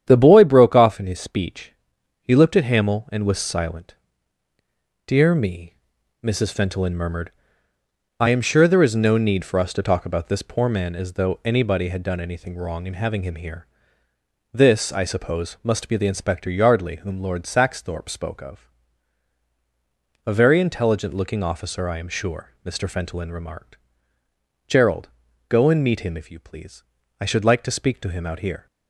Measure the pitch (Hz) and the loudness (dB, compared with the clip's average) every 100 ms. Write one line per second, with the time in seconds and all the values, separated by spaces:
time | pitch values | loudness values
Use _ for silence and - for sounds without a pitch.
0 | - 127 139 214 175 131 120 123 113 - | 6 6 10 10 8 8 8 8 4 2
1 | 92 87 - 104 85 - - _ _ _ | -10 -10 -8 -6 -6 -10 -20 _ _ _
2 | _ _ - 127 160 196 120 117 101 104 | _ _ 2 4 6 4 2 0 2 -2
3 | - 104 101 95 - 85 85 82 - _ | -4 -4 -2 -2 -4 -4 -4 -8 -16 _
4 | _ _ _ _ _ _ _ _ _ _ | _ _ _ _ _ _ _ _ _ _
5 | - 131 160 170 101 87 85 _ _ _ | -2 2 4 2 -2 -6 -16 _ _ _
6 | _ _ 117 104 107 - 98 98 92 87 | _ _ -6 -2 -4 -2 -2 -2 -4 -2
7 | 85 85 85 _ _ _ _ _ _ _ | -4 -6 -10 _ _ _ _ _ _ _
8 | _ _ 117 123 113 156 170 185 143 110 | _ _ 0 0 2 4 6 6 4 4
9 | 110 113 110 95 - 92 92 - 98 90 | 2 2 2 0 -2 -2 -2 -4 0 0
10 | 90 87 - 101 - - 123 104 87 85 | 0 -6 -4 -6 -6 -4 -2 -2 -4 -6
11 | 90 90 92 90 113 123 113 92 87 92 | -8 -2 -2 -2 -2 -2 0 -2 -2 -6
12 | 92 90 87 87 92 90 87 85 92 90 | -6 -6 -8 -10 -12 -10 -8 -8 -10 -6
13 | 113 107 92 82 82 80 _ _ _ _ | -6 -4 -6 -8 -12 -14 _ _ _ _
14 | _ _ _ _ _ 113 135 107 - 98 | _ _ _ _ _ 4 6 6 -2 -4
15 | 92 98 - 82 85 - 113 110 - 110 | -4 -6 -6 -6 -8 -8 -6 -6 -4 -2
16 | 101 92 - 90 95 90 113 110 87 82 | -2 -4 -6 -6 -6 2 4 2 -2 -10
17 | 101 95 95 87 85 123 131 - - 82 | -10 -8 -6 -6 -2 0 0 -2 -10 -10
18 | - - 80 78 67 - _ _ _ _ | -12 -10 -10 -10 -16 -18 _ _ _ _
19 | _ _ _ _ _ _ _ _ _ _ | _ _ _ _ _ _ _ _ _ _
20 | _ _ - 104 123 165 180 - 117 107 | _ _ -6 2 4 4 0 -2 0 0
21 | 95 90 95 107 87 82 - - 90 82 | -4 -6 -6 -4 -4 -6 -8 -8 -6 -8
22 | 85 - 95 78 - _ 90 - 95 92 | -10 -8 -8 -8 -16 _ -14 -8 -8 -6
23 | 90 87 82 85 82 80 _ _ _ _ | -8 -8 -10 -10 -12 -14 _ _ _ _
24 | _ _ _ _ _ _ _ 135 117 82 | _ _ _ _ _ _ _ 2 2 0
25 | - _ _ _ _ 117 143 160 131 110 | -12 _ _ _ _ 2 2 2 0 -2
26 | 87 82 - 82 - 78 85 - _ _ | -4 -10 -14 -20 -18 -18 -18 -20 _ _
27 | _ _ 101 110 107 120 - - 139 123 | _ _ -4 0 2 2 0 -4 -4 -4
28 | 98 87 85 82 98 80 _ _ | -8 -8 -8 -8 -8 -8 _ _